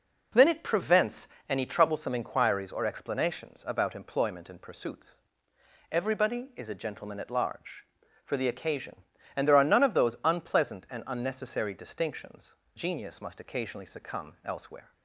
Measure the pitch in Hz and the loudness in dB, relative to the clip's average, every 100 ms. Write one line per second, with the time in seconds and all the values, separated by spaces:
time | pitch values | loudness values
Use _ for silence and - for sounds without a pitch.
0 | _ _ _ 220 302 - - 202 131 180 | _ _ _ 8 8 6 0 -2 6 6
1 | 113 - - - - 139 127 - 165 151 | 6 -4 -12 -16 -2 -2 0 4 4 4
2 | 143 123 113 131 117 98 95 78 110 - | -2 -4 -2 2 2 2 -2 -4 -4 -4
3 | - 110 165 - - - - 113 101 101 | -6 -2 -2 -4 -16 -12 -6 -2 -2 -2
4 | - 143 110 90 85 92 - - - - | -6 0 0 -2 -14 -16 -16 -10 -10 -10
5 | - _ _ _ _ _ _ _ _ 160 | -20 _ _ _ _ _ _ _ _ -2
6 | 196 214 214 240 254 - 110 98 110 101 | -2 0 0 0 -8 -12 -8 -6 -6 -6
7 | 104 101 - 123 101 - - - _ _ | -10 -8 -2 0 -2 -4 -16 -20 _ _
8 | _ _ - 135 131 120 160 147 - - | _ _ -6 0 0 0 -4 -4 -6 -16
9 | _ _ - - 143 143 143 220 269 165 | _ _ -8 0 6 6 8 6 6 4
10 | 120 - 160 170 - 180 147 98 - 123 | 2 2 0 0 2 2 2 -4 -10 -10
11 | 127 123 123 135 123 127 107 95 90 - | -6 -4 -4 -4 -6 -4 -4 -6 -14 -6
12 | 160 - - - - _ _ - 170 156 | -6 -6 -14 -18 -20 _ _ -8 -4 -4
13 | 101 - 95 - - 131 113 104 95 - | -8 -10 -12 -12 -8 -6 -6 -10 -12 -14
14 | - 107 78 - - 87 - 78 - _ | -8 -8 -10 -12 -8 -8 -10 -16 -18 _